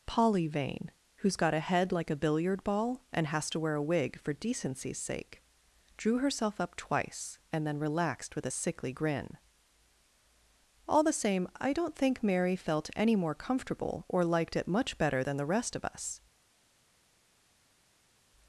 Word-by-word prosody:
Polly 220 Hz, -8 st, +4 dB
Vane, 160 Hz, +5 st, -4 dB, 0.3 s
who's 195 Hz, -2 st, +2 dB
got 165 Hz, -4 st, +4 dB
a 155 Hz, -, +3 dB
head 180 Hz, +2 st, +2 dB
like 170 Hz, -3 st, 0 dB
a 160 Hz, -, +1 dB
billiard 165 Hz, +6 st, +1 dB
ball 225 Hz, +5 st, 0 dB
and 170 Hz, -2 st, +1 dB
has 155 Hz, 0 st, -1 dB
to 165 Hz, -, -1 dB
wear 160 Hz, -1 st, 0 dB
a 145 Hz, -, 0 dB
wig 170 Hz, +2 st, +1 dB
for 150 Hz, -, -3 dB
decency's 220 Hz, -, -4 dB
sake, -, -, -7 dB, 0.5 s
drew 225 Hz, +3 st, +2 dB
herself 250 Hz, -7 st, 0 dB
up 175 Hz, -, -3 dB
twice -, -, -3 dB
and 160 Hz, -1 st, -1 dB
then 150 Hz, -1 st, -2 dB
relaxed 155 Hz, +1 st, -1 dB
with 150 Hz, -, -5 dB
a 125 Hz, -, -2 dB
sickly 165 Hz, -2 st, -2 dB
grin.... 150 Hz, +1 st, -3 dB, 1.5 s
All 305 Hz, +1 st, +7 dB
the 320 Hz, -, +5 dB
same 200 Hz, -, +1 dB
I 270 Hz, -, +2 dB
don't 335 Hz, -1 st, -2 dB
think 260 Hz, -3 st, +2 dB
Mary 180 Hz, -2 st, +3 dB
felt 155 Hz, -4 st, -2 dB
any 215 Hz, +1 st, +5 dB
more 160 Hz, -5 st, 0 dB
comfortable 255 Hz, +9 st, -3 dB
or 180 Hz, -1 st, +3 dB
liked 170 Hz, -1 st, +1 dB
it -, -, -1 dB
much 230 Hz, +9 st, +1 dB
better 140 Hz, -5 st, +2 dB
than 140 Hz, +2 st, -1 dB
the 145 Hz, 0 st, -2 dB
rest 220 Hz, +8 st, +1 dB
of -, -, -6 dB
us. -, -, -5 dB
175 Hz, 165 wpm, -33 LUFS, 155-220 Hz, 1.5 s, All